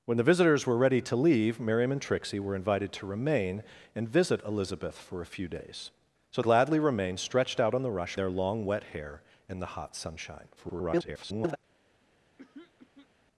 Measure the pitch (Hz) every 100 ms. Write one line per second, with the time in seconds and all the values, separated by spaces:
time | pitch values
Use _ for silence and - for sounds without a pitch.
0 | - 117 120 175 170 143 127 120 131 127
1 | 123 120 165 123 107 117 113 110 123 139
2 | - 95 - 104 98 98 92 98 98 -
3 | 98 101 139 143 92 98 - - - 110
4 | 113 147 180 110 107 104 92 92 85 -
5 | - 92 85 - 87 85 - - - _
6 | _ _ _ - 113 117 135 156 151 113
7 | 92 95 - 127 127 - 110 127 131 95
8 | 85 - 95 92 92 110 98 104 - 82
9 | 73 73 _ _ - 92 87 - 76 -
10 | 85 80 - 76 - - 92 87 87 170
11 | 165 73 - 104 110 - _ _ _ _
12 | _ _ _ _ 262 285 349 _ - 277
13 | 277 _ _